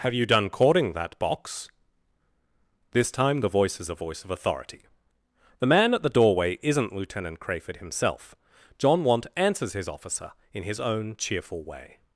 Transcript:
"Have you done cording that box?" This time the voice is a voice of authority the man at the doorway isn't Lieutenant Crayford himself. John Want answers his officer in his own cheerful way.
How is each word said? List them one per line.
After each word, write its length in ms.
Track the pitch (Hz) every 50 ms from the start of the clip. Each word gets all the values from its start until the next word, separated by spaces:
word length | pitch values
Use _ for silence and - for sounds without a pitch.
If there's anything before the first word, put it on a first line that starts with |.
"Have 120 | - 127 120
you 120 | 123 120
done 240 | 104 113 110 101 95
cording 440 | - - 123 139 165 180 147 98 80
that 240 | 82 85 85 - _
box?" 500 | 90 82 - - _ - - - - - _ _ _ _ _ _ _ _ _ _ _ _ _ _ _ _ _ _ _ _ _ _ _ _
This 200 | - 120 120 -
time 300 | - - 131 139 143 143
the 60 | 113
voice 320 | 98 95 101 98 95 - -
is 100 | 87 85
a 60 | 85
voice 280 | - 85 80 80 - -
of 80 | 95
authority 520 | 92 - - - 78 65 - - - - _ _ _ _ _ _ _ _ _ _ _ _ _ _ _ _
the 60 | 127
man 260 | 127 151 190 220 233 240
at 80 | -
the 80 | - 143
doorway 480 | - 123 113 107 95 90 87 90 90 - -
isn't 280 | 151 147 147 117 98
Lieutenant 480 | 98 98 98 - - 101 90 82 82 -
Crayford 380 | - - 92 82 - - 85
himself. 560 | - 95 85 - - 127 101 67 - - - - _ _ _ _ _ _ _ _ _
John 240 | - 139 156 185 160
Want 240 | 127 117 117 117 - _
answers 360 | 170 185 208 196 - 131 98 87
his 140 | 101 90
officer 440 | 85 76 - - 92 - - 85 82 - _ _ _ -
in 100 | 101 82
his 160 | 98 107 113
own 360 | 123 120 110 110 107 110 107
cheerful 480 | - - - 107 90 - - 92 82 78
way. 360 | 76 73 65 - - - _ _ _ _